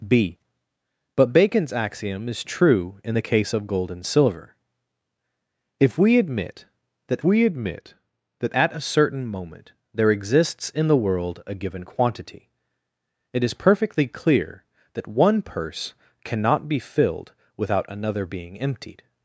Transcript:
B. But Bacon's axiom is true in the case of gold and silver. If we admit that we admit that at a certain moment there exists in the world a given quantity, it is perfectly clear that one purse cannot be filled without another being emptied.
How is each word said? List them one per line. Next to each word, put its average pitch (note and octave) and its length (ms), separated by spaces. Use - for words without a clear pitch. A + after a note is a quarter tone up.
B. G2+ 340
But B2 180
Bacon's F#3+ 400
axiom G#2+ 540
is A#2 160
true G2+ 600
in A2+ 120
the A2+ 80
case A2 320
of G#2 140
gold F#2 240
and F2+ 140
silver. G2+ 500
If C#3 180
we A3+ 200
admit C3+ 480
that B2 160
we G#3 220
admit B2 500
that - 140
at D3+ 220
a D3+ 60
certain C3+ 440
moment F2+ 460
there A2 180
exists G#2+ 580
in D#3 180
the D3+ 100
world F2+ 480
a G2+ 100
given F#2 280
quantity, - 680
it B2 100
is A#2+ 100
perfectly G3 540
clear - 580
that - 140
one F3+ 340
purse - 520
cannot A#2 440
be D3 120
filled F2+ 540
without G2+ 320
another G#2 380
being F2 340
emptied. C3 440